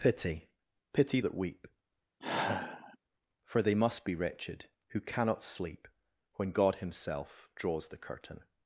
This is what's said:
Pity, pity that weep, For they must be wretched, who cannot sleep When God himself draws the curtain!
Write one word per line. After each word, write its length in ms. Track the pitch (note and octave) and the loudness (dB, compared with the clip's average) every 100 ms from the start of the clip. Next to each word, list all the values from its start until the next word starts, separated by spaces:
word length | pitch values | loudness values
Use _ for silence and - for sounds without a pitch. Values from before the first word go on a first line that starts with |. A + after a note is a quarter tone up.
Pity, 460 | B2+ - F2+ D#2+ - _ _ _ _ | 4 4 0 -2 -10 _ _ _ _
pity 260 | - C3+ C3 | 2 4 4
that 120 | G2 | 2
weep, 340 | F2+ F2+ - - _ _ _ _ _ - - - - - - - - _ _ _ _ | 0 -4 -4 -20 _ _ _ _ _ -4 0 0 -2 -4 -12 -20 -20 _ _ _ _
For 180 | - A#2 | -2 2
they 120 | G#2 | 4
must 300 | G#2 A#2 - | 4 4 2
be 100 | - | -2
wretched, 520 | E2 E2+ - - - - _ _ | -2 -4 -4 -10 -10 -14 _ _
who 120 | G#2 | -6
cannot 440 | - - A2 - | -4 -2 0 0
sleep 440 | - - E2+ E2 - _ _ _ _ | 0 0 -4 -8 -20 _ _ _ _
When 160 | - G2 | -6 -2
God 280 | F2 G2 F#2 | 4 4 4
himself 720 | F#2 - - D2 C#2+ - - | -2 0 0 -2 -8 -16 -18
draws 360 | - F#2 D#2+ - | -6 -2 -2 -4
the 80 | - | -12
curtain! 440 | - - - D#2+ _ _ | -12 -10 -10 -14 _ _